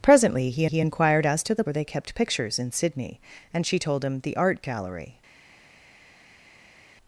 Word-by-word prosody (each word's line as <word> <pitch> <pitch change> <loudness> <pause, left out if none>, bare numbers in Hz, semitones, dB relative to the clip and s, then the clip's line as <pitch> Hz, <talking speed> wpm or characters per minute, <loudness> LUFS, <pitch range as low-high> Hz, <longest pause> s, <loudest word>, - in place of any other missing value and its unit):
Presently 215 - +7
he 160 +6 0
he 160 0 +1
inquired 155 0 +3
as 150 +2 +2
to 220 - 0
the 225 - +1
where 145 - -3
they 150 0 -1
kept 145 -1 -8
pictures 205 - -1
in 125 0 -5
Sydney, 135 -3 -3 0.3
and 170 0 -2
she 185 - +2
told 145 -4 -2
him, 135 -1 -3
the 145 +2 -6
Art 185 +1 +1
Gallery. 95 - -8
150 Hz, 170 wpm, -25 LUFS, 130-170 Hz, 0.3 s, Presently